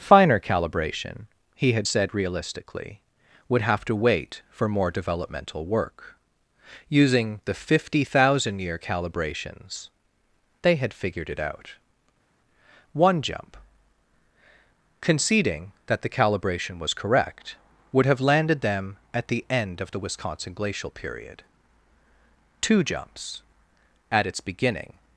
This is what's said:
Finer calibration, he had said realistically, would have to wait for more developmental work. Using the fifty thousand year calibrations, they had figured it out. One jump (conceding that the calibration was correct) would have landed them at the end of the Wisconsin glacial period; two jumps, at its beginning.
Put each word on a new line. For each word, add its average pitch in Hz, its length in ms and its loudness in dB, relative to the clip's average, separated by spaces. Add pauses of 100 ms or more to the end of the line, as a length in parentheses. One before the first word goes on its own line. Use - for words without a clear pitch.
Finer 180 380 8
calibration, 85 880 -4 (260)
he 127 200 2
had 107 120 0
said 98 300 0
realistically, - 880 -6 (480)
would 123 140 2
have 104 200 0
to 117 120 -2
wait 104 520 0
for - 220 -4
more 98 220 0
developmental 80 760 -6
work. - 520 -4 (720)
Using 123 580 4
the 98 100 -2
fifty - 480 2
thousand 131 560 2
year 87 180 -4
calibrations, 87 1120 -6 (720)
they 175 140 4
had 127 180 -4
figured 82 380 -6
it - 80 -6
out. 73 320 -8 (1200)
One 170 300 4
jump - 340 -10 (1400)
(conceding 131 720 0 (140)
that 113 160 -2
the 110 80 -4
calibration 95 680 0
was 78 140 -4
correct) - 640 -2 (360)
would 131 120 4
have 131 160 2
landed 151 400 2
them 98 360 -2 (180)
at 120 140 -4
the 120 200 -4
end 104 320 -2
of 95 120 -6
the 98 80 -6
Wisconsin 92 520 -8
glacial 101 380 -6
period; - 540 -12 (1160)
two 214 220 2
jumps, - 600 -8 (680)
at 107 160 2
its 90 140 -8
beginning. 98 540 -4 (220)